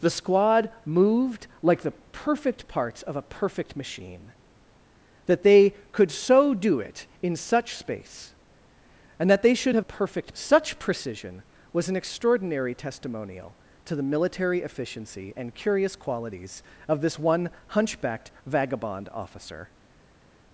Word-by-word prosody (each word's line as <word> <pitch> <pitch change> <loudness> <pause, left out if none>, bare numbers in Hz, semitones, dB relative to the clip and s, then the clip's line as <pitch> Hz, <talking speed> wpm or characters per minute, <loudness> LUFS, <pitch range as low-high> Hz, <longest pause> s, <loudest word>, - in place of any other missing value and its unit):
The 170 - +4
Squad 205 +6 +3
moved 210 +9 +2 0.2
like 175 0 +4
the - - -4
perfect 295 -4 -4
parts 120 0 -5
of 160 - -9
a 140 - -4
perfect 190 +1 -6
machine. 90 -10 -12 0.9
That 180 -2 +3
they 200 -1 +9 0.2
could 200 -6 +4
so 265 - +5
do 210 -1 +1
it - - -11
in 175 -2 -2
such 235 +7 0
space, - - -11 0.9
and 165 +4 +2
that 200 0 +6
they 235 +1 +8
should 250 +1 +1
have 220 -4 +2
perfect 190 -4 -6
such 310 +1 +3
precision, 110 - -6 0.3
was 170 +2 -1
an 190 - -1
extraordinary 180 - -1
testimonial 110 -9 -11 0.3
to 165 - -6
the 145 - -4
military 180 +5 -1
efficiency 110 -5 -11
and 120 -3 -10
curious 195 - -1
qualities 95 - -9 0.3
of 155 -1 0
this 165 -1 -1
one 165 +2 +1 0.2
hunchbacked, 210 - -3
vagabond 115 -8 -3
officer. - - -13
175 Hz, 130 wpm, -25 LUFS, 130-210 Hz, 0.9 s, they